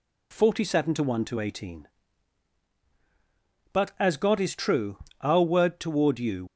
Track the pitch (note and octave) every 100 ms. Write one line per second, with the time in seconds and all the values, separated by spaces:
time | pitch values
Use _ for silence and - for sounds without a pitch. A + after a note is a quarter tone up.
0 | _ _ _ - A3 G#3+ F3 E3+ D3 D#3
1 | C#3+ A#2 A2 A#2 G#2 - G2 E2 D2 _
2 | _ _ _ _ _ _ _ _ _ _
3 | _ _ _ _ _ _ _ F#3+ G3 _
4 | G3 D3 G3+ G#3 F#3 - - D3+ G2+ G2
5 | - _ C#3 F3 E3+ F3 F3 F3 E3+ D3
6 | D3 A#2 A#2+ F#2 F#2